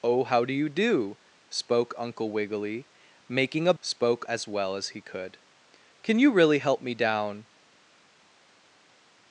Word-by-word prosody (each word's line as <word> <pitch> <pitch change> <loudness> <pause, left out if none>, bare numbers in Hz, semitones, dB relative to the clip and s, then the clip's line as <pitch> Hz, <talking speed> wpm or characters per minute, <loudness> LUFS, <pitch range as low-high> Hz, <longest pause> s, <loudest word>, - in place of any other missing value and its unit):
"Oh, 125 +2 +3
how 120 -2 +2
do 135 - -3
you 145 +3 0
do!" 155 - 0 0.3
spoke 120 0 -1
Uncle 120 -2 -6
Wiggily, 105 +3 -5 0.4
making 130 +6 0
a 180 - +7
spoke 120 0 -1
as 115 -1 -3
well 100 -3 -3
as 95 - -4
he 105 - -13
could. 95 -1 -12 0.6
"Can 225 +1 +2
you 290 +2 +9
really 160 - +6
help 135 -1 0
me 125 -1 -5
down?' 105 -1 -1
120 Hz, 140 wpm, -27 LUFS, 105-140 Hz, 0.6 s, you